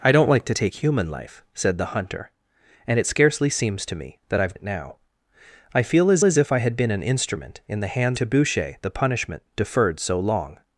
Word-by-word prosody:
"I 130 - +7
don't 155 +2 +6
like 135 -5 +4
to 115 - -2
take 100 -3 -1
human 130 - 0
life," - - -13
said - - 0
the - - -4
hunter, - - -6 0.6
"and 115 0 +2
it - - +1
scarcely 145 -1 +3
seems 105 -7 -1
to - - -7
me - - -12
that 100 +1 +1
I've 95 -1 0
it - - -22
now. 95 -9 -8 0.8
I 125 - +3
feel 170 - +4
as 190 0 +5
as 190 -5 +5
if 145 -1 +3
I 130 - +4
had 120 -1 0
been 120 -1 0
an 100 -3 -2
instrument 130 0 -3
in 105 0 -5
the 100 - -5
hands 125 -1 0
to 125 0 -2
Boucher 140 +5 +1
the - - -5
punishment 125 -4 -2 0.2
deferred - - +1
so 90 - -1
long." 105 +2 -3
120 Hz, 225 wpm, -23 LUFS, 105-145 Hz, 0.8 s, I